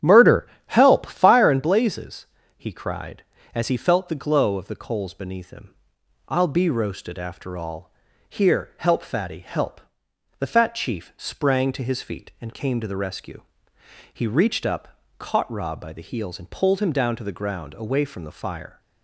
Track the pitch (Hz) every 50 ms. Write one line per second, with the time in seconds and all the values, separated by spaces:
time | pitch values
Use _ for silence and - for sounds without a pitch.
0 | - 151 196 233 240 170 113 82 - - - _ _ - - 220 262 277 190 -
1 | - - - - - 190 233 254 226 165 135 135 127 160 190 220 254 214 - -
2 | 87 92 - - - _ _ _ _ _ _ _ - 113 95 - - 95 90 90
3 | 80 82 - - _ _ _ _ _ _ - 117 117 - 131 117 - - 175 185
4 | 185 - 160 139 - 147 151 143 127 104 98 95 98 - 107 - - - 120 104
5 | 98 87 - - 95 90 95 92 90 _ - 87 - - _ _ _ _ _ _
6 | _ _ _ _ _ - 135 170 180 160 131 175 185 175 131 117 107 101 95 -
7 | - 90 85 90 87 90 98 - - 92 90 87 85 82 80 80 87 _ _ _
8 | _ _ _ _ _ _ - - 202 185 147 101 80 - _ _ - 175 170 -
9 | - - - 110 95 85 85 87 - - - 156 123 - - - _ _ _ _
10 | _ _ _ _ _ _ _ _ 139 - - 233 233 - - - - 131 104 85
11 | - - _ _ - - - _ 147 139 135 131 131 135 131 - 127 123 131 -
12 | - - 85 67 - - _ _ 117 110 - - - 135 127 117 110 98 98 95
13 | 98 95 - - - - - - _ _ _ _ _ _ _ _ _ - - -
14 | - _ _ - 123 110 107 139 202 226 - - - 110 90 - - - _ _
15 | _ _ _ _ - - - 123 - - 117 104 90 80 80 82 - 80 82 -
16 | - - - 117 107 90 90 - 90 - - - - 190 190 190 214 180 131 143
17 | 123 120 117 - 113 101 87 - 104 104 98 87 78 71 - 107 113 107 131 143
18 | 147 139 - 95 80 76 - - - 98 87 80 - - _ _ _ _ _ _